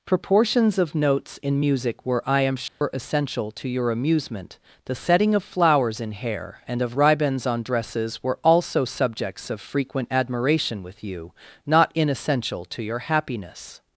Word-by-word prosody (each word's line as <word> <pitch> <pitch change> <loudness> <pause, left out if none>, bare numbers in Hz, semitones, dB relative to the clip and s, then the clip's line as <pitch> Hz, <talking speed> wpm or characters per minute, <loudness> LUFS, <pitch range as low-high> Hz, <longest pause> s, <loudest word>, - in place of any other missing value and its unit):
Proportions 210 +3 +3
of 170 -4 0
notes 145 -2 0
in 140 0 0
music 130 -6 -1
were, 125 -2 0
I 135 0 +3
am 135 0 +1
sure, 130 +3 -4
essential 135 -4 -3
to 115 +4 -8
your 125 -2 -1
amusement; 125 - -2 0.3
the 130 - -4
setting 200 +9 +3
of 205 -3 +2
flowers 145 - +3
in 110 -2 -5
hair, 105 0 -7
and 125 +1 -3
of 120 +2 -3
ribands 145 -2 +3
on 120 -1 -1
dresses, 115 -1 -3
were 130 0 -2
also 165 -4 +4
subjects 115 -3 -3
of 110 - -5
frequent 135 +2 -3
admiration 130 - 0
with 95 +4 -15
you, 90 -5 -9 0.3
not 160 +2 +5
inessential 140 - -1
to 115 - -8
your 115 +2 -4
happiness. 125 - -4
130 Hz, 160 wpm, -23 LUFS, 115-150 Hz, 0.3 s, not